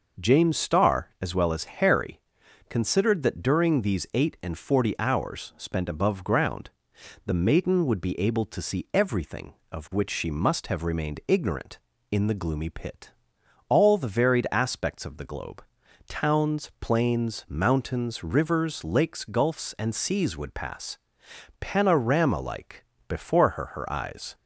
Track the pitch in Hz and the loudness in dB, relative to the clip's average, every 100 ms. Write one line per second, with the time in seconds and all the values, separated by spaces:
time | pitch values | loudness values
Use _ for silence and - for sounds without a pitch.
0 | _ - 101 143 170 151 - 175 151 64 | _ -4 4 6 6 2 2 4 4 2
1 | - _ 92 90 85 80 - - 190 95 | -4 _ -2 2 2 0 -4 0 2 2
2 | - - _ _ _ _ _ 120 110 196 | 0 -12 _ _ _ _ _ -2 0 2
3 | 214 202 131 - 123 156 170 147 101 92 | 2 2 0 0 2 2 4 2 2 0
4 | - 120 160 - 90 82 - 135 117 - | 0 0 0 -2 -8 -8 2 2 2 0
5 | 117 117 64 - - - - - 87 80 | 0 0 -2 -10 -14 -14 -4 -4 -2 0
6 | 101 95 92 123 135 53 - _ _ _ | 0 0 0 0 0 -4 -14 _ _ _
7 | - - - 90 95 143 - 185 151 101 | -20 -14 -2 2 4 4 4 2 2 0
8 | 90 - 104 117 107 - - 92 - - | -2 0 0 0 -2 -6 -4 -6 0 0
9 | 208 101 76 - 50 - _ 82 78 98 | 0 -2 -4 -10 -12 -18 _ -12 -4 -2
10 | 101 - 85 76 110 170 - 85 85 82 | -2 -2 -2 0 0 0 -4 -2 0 -2
11 | 78 73 - 190 120 69 - - _ _ | -2 -6 0 0 0 -4 -8 -20 _ _
12 | _ 104 104 104 85 76 80 - - - | _ 0 0 0 -2 -2 -4 -6 -10 -12
13 | - _ _ _ _ _ _ 143 208 208 | -20 _ _ _ _ _ _ 4 6 4
14 | 127 101 123 123 - 104 123 - 76 - | 0 2 4 2 2 -2 -2 -2 -6 -6
15 | 82 73 69 73 50 - - _ _ _ | -14 -12 -10 -10 -10 -14 -20 _ _ _
16 | _ - 151 151 151 151 - _ - 117 | _ -2 2 2 2 -2 -6 _ 0 2
17 | 120 117 117 110 - 73 101 131 - 123 | 2 2 -2 -6 -8 0 2 2 0 -4
18 | 120 - 82 110 160 165 160 - 80 107 | -4 -6 0 0 2 0 -2 -6 -2 0
19 | 165 - - 117 151 151 - - 110 - | 0 -4 -4 0 0 -2 -12 -4 -4 -4
20 | - 202 151 78 71 - 67 - - - | -4 0 -2 -2 -8 -8 -10 -10 -12 -14
21 | _ _ - - - _ - 196 202 160 | _ _ -20 -20 -20 _ -4 0 4 4
22 | 117 151 156 78 64 55 - - _ _ | 2 2 2 0 -4 -10 -12 -20 _ _
23 | _ 85 - 170 135 - 65 - - 71 | _ -8 0 4 4 2 -8 -8 -6 -6
24 | - - - - | -6 -10 -16 -16